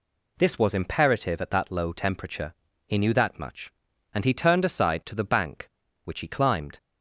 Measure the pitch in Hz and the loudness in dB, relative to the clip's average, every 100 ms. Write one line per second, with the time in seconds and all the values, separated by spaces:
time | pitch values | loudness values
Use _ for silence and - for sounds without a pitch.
0 | _ _ _ _ 175 - 107 98 90 - | _ _ _ _ 0 4 2 2 -2 2
1 | 147 117 - 85 90 95 - 90 85 85 | 2 2 0 -4 -2 -2 -2 -4 -4 -2
2 | 98 92 92 - 78 - _ _ _ 104 | -4 -4 -8 -8 -8 -10 _ _ _ 0
3 | 104 117 110 - 69 - - _ _ _ | 2 2 0 -4 -12 -12 -20 _ _ _
4 | _ 104 127 131 170 180 185 - 90 82 | _ -2 0 2 4 4 2 2 0 0
5 | - 104 98 110 80 - - _ _ _ | -4 -6 0 0 0 -8 -20 _ _ _
6 | - - 82 - 135 95 71 - _ _ | -10 -10 -10 0 0 0 -4 -14 _ _